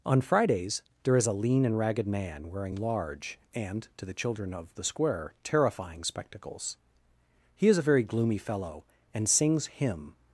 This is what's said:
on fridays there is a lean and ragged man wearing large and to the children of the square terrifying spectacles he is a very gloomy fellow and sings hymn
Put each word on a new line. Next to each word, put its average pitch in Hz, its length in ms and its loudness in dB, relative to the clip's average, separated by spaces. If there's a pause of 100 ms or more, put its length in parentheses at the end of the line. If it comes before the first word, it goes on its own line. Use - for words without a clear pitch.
on 131 160 4
fridays 127 640 2 (220)
there 127 120 4
is 120 120 4
a 110 60 0
lean 123 300 2
and 113 140 2
ragged 110 300 0
man 87 420 -4
wearing 95 260 -6
large 95 640 -6 (160)
and 107 320 -6 (120)
to 98 80 -10
the 92 80 -10
children 107 400 -6
of 82 220 -12
the 87 80 -10
square 104 500 -2 (100)
terrifying 92 640 0
spectacles - 720 -10 (760)
he 196 140 4
is 202 100 8
a 147 100 0
very 135 160 6
gloomy 113 340 0
fellow 90 480 -8 (280)
and 107 140 -2
sings 151 380 2
hymn 82 500 -4 (180)